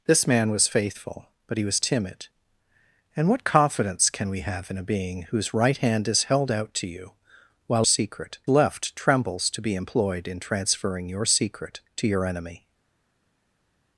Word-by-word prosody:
'This 160 Hz, 0 st, +6 dB
man 115 Hz, -6 st, +3 dB
was 105 Hz, -2 st, +5 dB
faithful, 100 Hz, -2 st, -4 dB, 0.2 s
but 115 Hz, -, -6 dB
he 105 Hz, -, -1 dB
was 100 Hz, -, +2 dB
timid; 105 Hz, -, -2 dB, 0.9 s
and 155 Hz, +5 st, +1 dB
what 245 Hz, +4 st, +1 dB
confidence 125 Hz, -, +4 dB
can 105 Hz, -3 st, -6 dB
we 95 Hz, 0 st, -5 dB
have 95 Hz, -1 st, -8 dB
in 95 Hz, -, -6 dB
a 95 Hz, -, -8 dB
being 90 Hz, -2 st, -5 dB
whose 105 Hz, +4 st, -4 dB
right 120 Hz, +5 st, +3 dB
hand 110 Hz, -5 st, 0 dB
is 110 Hz, -2 st, +4 dB
held 135 Hz, 0 st, +1 dB
out 110 Hz, -1 st, -3 dB
to 100 Hz, -, -3 dB
you, 90 Hz, +1 st, -14 dB, 0.5 s
while 115 Hz, -1 st, +2 dB
secret 110 Hz, -2 st, +1 dB
left 145 Hz, +2 st, +2 dB
trembles 120 Hz, -11 st, +1 dB
to -, -, -7 dB
be 110 Hz, -2 st, -3 dB
employed 90 Hz, -1 st, -3 dB
in 90 Hz, 0 st, -9 dB
transferring 95 Hz, -2 st, -2 dB
your 100 Hz, +5 st, -5 dB
secret 100 Hz, -, +1 dB, 0.2 s
to -, -, -2 dB
your 100 Hz, -3 st, 0 dB
enemy. 85 Hz, -2 st, -8 dB
105 Hz, 165 wpm, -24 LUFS, 95-120 Hz, 0.9 s, This